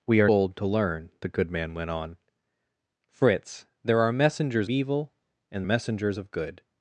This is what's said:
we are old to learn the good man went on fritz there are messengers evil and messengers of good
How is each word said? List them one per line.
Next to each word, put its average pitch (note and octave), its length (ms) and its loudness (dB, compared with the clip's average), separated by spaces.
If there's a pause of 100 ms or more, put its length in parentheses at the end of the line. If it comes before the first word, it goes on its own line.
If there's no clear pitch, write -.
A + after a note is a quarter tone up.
we A2+ 120 6
are G#2 120 6
old G2 300 2
to G#2 80 -4
learn F2+ 460 -2 (100)
the F2+ 80 -6
good F2 200 -2
man E2 240 -6
went E2 160 -8
on E2 280 -8 (880)
fritz - 580 0 (160)
there A#2 180 2
are A2+ 120 2
messengers B2+ 580 0
evil C#3 440 -2 (360)
and G2 160 -6
messengers G#2 560 -2
of G2 140 -10
good D#2+ 320 -8 (180)